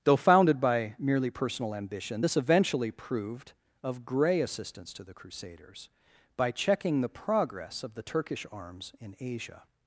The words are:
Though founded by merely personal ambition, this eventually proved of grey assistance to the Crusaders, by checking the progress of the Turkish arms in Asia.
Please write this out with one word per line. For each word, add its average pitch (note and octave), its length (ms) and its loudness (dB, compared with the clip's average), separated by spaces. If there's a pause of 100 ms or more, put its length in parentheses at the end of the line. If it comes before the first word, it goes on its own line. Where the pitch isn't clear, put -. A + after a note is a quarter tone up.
Though C#3+ 140 6
founded F3+ 420 6
by A#2+ 380 2
merely C3+ 320 2
personal A#2 460 -4
ambition, G#2 480 -6
this E3 160 2
eventually C#3 540 2
proved A#2 640 -8 (280)
of B2 240 -8
grey D3+ 360 2
assistance G2+ 520 -8
to G#2+ 100 -16
the F#2+ 100 -18
Crusaders, - 760 -16 (460)
by B2 160 0
checking E3+ 500 2
the B2 80 0
progress A#2 720 -2
of A2+ 140 -12
the A2+ 80 -10
Turkish - 480 -4
arms F#2 480 -12
in G2+ 200 -14
Asia. A#2 480 -10 (180)